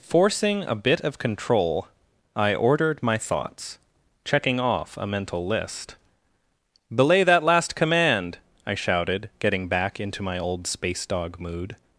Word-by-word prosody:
Forcing 200 Hz, +7 st, +2 dB
a 115 Hz, -, -3 dB
bit 110 Hz, +10 st, +2 dB
of 150 Hz, -2 st, -4 dB
control, 110 Hz, -6 st, -1 dB, 0.5 s
I 105 Hz, -1 st, +2 dB
ordered 150 Hz, +7 st, +2 dB
my 115 Hz, -2 st, +1 dB
thoughts, 110 Hz, 0 st, -5 dB, 0.5 s
checking 130 Hz, -3 st, +1 dB
off 125 Hz, -2 st, -2 dB
a -, -, -5 dB
mental 100 Hz, -4 st, -5 dB
list. -, -, -5 dB, 1.0 s
"Belay 160 Hz, +11 st, +6 dB
that 175 Hz, -3 st, +6 dB
last 170 Hz, 0 st, +3 dB
command," 160 Hz, -, +3 dB, 0.3 s
I -, -, -2 dB
shouted, 90 Hz, +4 st, -1 dB
getting 95 Hz, -4 st, -1 dB
back 90 Hz, +3 st, -1 dB
into 100 Hz, 0 st, -7 dB
my 90 Hz, -2 st, -4 dB
old 90 Hz, 0 st, -5 dB
space 90 Hz, -1 st, -3 dB
dog 85 Hz, 0 st, -5 dB
mood. 85 Hz, +1 st, -9 dB
110 Hz, 140 wpm, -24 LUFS, -, 1.0 s, Belay